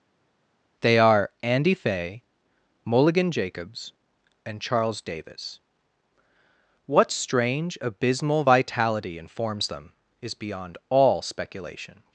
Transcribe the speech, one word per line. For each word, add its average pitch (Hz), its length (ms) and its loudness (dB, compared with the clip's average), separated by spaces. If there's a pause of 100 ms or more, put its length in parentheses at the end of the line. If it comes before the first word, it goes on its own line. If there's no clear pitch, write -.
(800)
They 117 160 4
are 113 340 6 (120)
Andy 135 320 2
Fay, 95 480 -4 (640)
Mulligan 160 480 2
Jacobs, 92 600 -8 (540)
and 107 140 -10
Charles 113 400 -2
Davis. - 580 -12 (1300)
What 170 240 4
strange, 131 720 -2
abysmal 135 640 0
vitality 113 760 2
informs 107 500 -6
them 76 240 -12 (280)
is 117 140 -10
beyond 92 420 -10 (140)
all 131 320 4
speculation. 90 800 -12 (120)